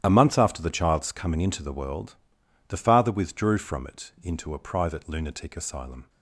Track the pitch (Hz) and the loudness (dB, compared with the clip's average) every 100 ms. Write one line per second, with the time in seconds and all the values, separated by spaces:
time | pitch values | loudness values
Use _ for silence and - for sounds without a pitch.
0 | 98 101 143 - 107 - 80 - 85 78 | 6 6 6 4 2 2 -6 0 2 2
1 | - - 87 80 92 - 71 69 67 73 | -2 -6 -2 0 -2 -4 -8 -8 -6 -8
2 | 104 _ _ _ _ _ _ 98 - 117 | -10 _ _ _ _ _ _ -2 6 6
3 | 120 101 90 - 107 107 - 69 67 - | 6 0 -4 0 0 0 -2 -8 -8 -14
4 | - _ 90 80 80 76 - 92 85 78 | -20 _ -6 -6 -6 -10 -4 -2 -2 -4
5 | - 78 78 - 78 - - 69 65 64 | -6 -6 -6 -8 -12 -10 -10 -10 -12 -14
6 | 62 _ | -20 _